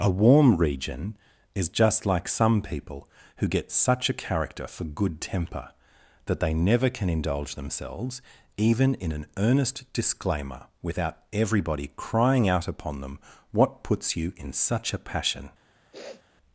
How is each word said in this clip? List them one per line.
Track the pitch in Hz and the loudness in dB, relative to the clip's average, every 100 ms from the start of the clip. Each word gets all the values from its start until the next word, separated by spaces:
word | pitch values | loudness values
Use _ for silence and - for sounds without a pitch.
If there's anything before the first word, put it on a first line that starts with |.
A | 107 | 2
warm | 92 110 147 143 87 | 6 8 8 8 6
region | 80 67 - 64 92 110 _ _ _ | 2 0 -6 -6 -8 -10 _ _ _
is | 98 85 | -4 -4
just | - 110 - 101 | 2 2 2 0
like | 90 - | -2 -2
some | - 113 110 | 0 2 2
people | - 76 - 71 - _ - - | 0 -8 -8 -14 -16 _ -20 -4
who | 95 | 0
get | - - | 0 0
such | - - 127 - | 0 2 2 0
a | - | -4
character | - 85 76 - | -4 -4 -4 -8
for | 67 - 80 73 | -12 -8 -10 -2
good | 98 78 | -2 -2
temper, | - 92 85 73 65 _ _ _ _ _ | -4 -4 -4 -6 -12 _ _ _ _ _
that | - 90 | -4 -2
they | 82 | 0
never | 80 87 117 131 | 2 2 2 0
can | - 92 | -2 -2
indulge | 80 76 73 73 | 0 -2 -4 -6
themselves | - 69 - 65 71 123 - - - _ - | -10 -8 -8 -8 -8 -8 -10 -16 -20 _ 0
even | 110 113 135 | 2 4 2
in | 135 85 | 0 -4
an | 76 73 - | -4 -8 -2
earnest | 107 135 127 - - | 2 2 0 -4 -8
disclaimer | - - - 95 76 69 64 - _ | -4 -4 -2 -2 -2 -4 -10 -16 _
without | 85 92 80 - _ | -6 -2 -4 -6 _
everybody | 104 110 107 82 71 71 - | -2 2 2 0 -4 -4 -10
crying | - 110 123 131 101 | -2 2 4 4 4
out | 90 90 | 2 0
upon | 82 78 69 | -6 -8 -6
them, | 69 67 - - _ | -8 -12 -16 -20 _
"What | 101 135 - | 2 2 2
puts | - 104 - | -2 -2 0
you | 87 82 - | -2 -4 -4
in | 71 | -8
such | - - 113 - | -4 -2 -2 -4
a | 92 | -8
passion?" | - 78 - - 69 _ _ _ _ - - - _ _ _ | -6 -4 -4 -6 -12 _ _ _ _ -18 -16 -18 _ _ _